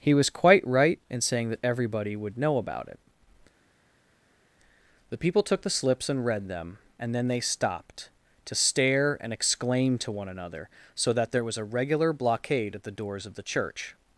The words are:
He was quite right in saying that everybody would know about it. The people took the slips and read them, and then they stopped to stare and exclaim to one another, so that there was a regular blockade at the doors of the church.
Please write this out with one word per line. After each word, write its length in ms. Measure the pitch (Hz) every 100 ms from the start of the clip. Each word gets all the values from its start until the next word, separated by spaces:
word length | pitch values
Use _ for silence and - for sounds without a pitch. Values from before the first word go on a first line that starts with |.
He 140 | 151
was 160 | 143 139
quite 340 | - 175 196
right 320 | 123 127 151 - _
in 100 | 123
saying 280 | - 120 117
that 100 | 113
everybody 520 | 123 123 117 107 104
would 220 | 104 104 117
know 200 | 147 135
about 300 | 90 60 -
it. 120 | 50 _ _ _ _ - _ _ _ _ _ _ _ _ _ _ _ _ _ _ _ _
The 80 | 127
people 260 | 170 208
took 180 | 202 190
the 80 | 196
slips 380 | - 131 127 -
and 180 | 135 120
read 220 | 107 98
them, 300 | 90 82 101 _ -
and 160 | 117
then 140 | 120 123
they 140 | 123
stopped 640 | - - 113 85 - - - _ _ _ -
to 100 | -
stare 640 | - - 131 135 143 -
and 140 | 113
exclaim 640 | 110 - - 120 127 131 123
to 100 | -
one 200 | 104 98
another, 400 | 92 87 82 - - -
so 160 | - -
that 200 | 117 113
there 100 | 123
was 140 | 117 110
a 80 |
regular 480 | 104 120 135 151 160
blockade 640 | 151 120 113 - 139 107
at 80 | 101
the 80 | -
doors 340 | 98 101 101
of 100 | 101
the 80 | 95
church. 520 | - 143 95 - - - _